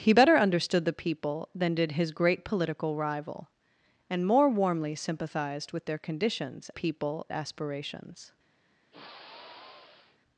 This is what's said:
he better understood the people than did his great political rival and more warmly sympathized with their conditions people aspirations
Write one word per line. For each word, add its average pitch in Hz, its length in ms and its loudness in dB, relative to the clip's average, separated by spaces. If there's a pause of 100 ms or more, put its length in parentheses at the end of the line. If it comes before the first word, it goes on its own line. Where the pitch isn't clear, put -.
he 220 120 6
better 269 260 8
understood 180 480 2
the 160 80 2
people 156 600 -4
than 175 220 0
did 160 160 2
his 156 220 -2
great 170 320 0
political 156 500 -2
rival 151 540 -6 (600)
and 180 160 0
more 262 240 6
warmly 175 460 0
sympathized 151 800 -6
with 165 140 -6
their 156 120 -4
conditions 156 720 -4
people 151 600 -4
aspirations 147 1000 -8 (2000)